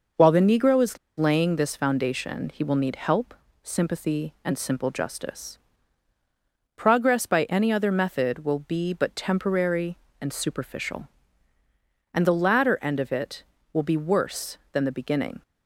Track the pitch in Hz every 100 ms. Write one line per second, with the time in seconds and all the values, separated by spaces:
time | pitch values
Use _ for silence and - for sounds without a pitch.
0 | _ - 160 165 196 233 262 262 240 -
1 | _ - 156 156 170 160 147 - 139 135
2 | 131 127 - - 127 - 151 139 135 -
3 | - 175 247 - _ _ - - 175 170
4 | - 151 156 _ - 139 - 131 127 -
5 | 80 - - - - - _ _ _ _
6 | _ _ _ _ _ _ _ - 220 240
7 | 247 247 - 170 - 190 226 214 202 190
8 | 185 - 127 123 147 147 147 165 175 180
9 | - - - 185 202 190 180 170 170 175
10 | _ _ 143 - - - - 80 - -
11 | 143 _ _ _ _ _ _ _ _ _
12 | _ 165 175 170 180 233 269 - 147 139
13 | 131 127 - - _ _ _ 160 151 156
14 | 156 196 - - - - _ 143 139 131
15 | 123 147 78 - _ _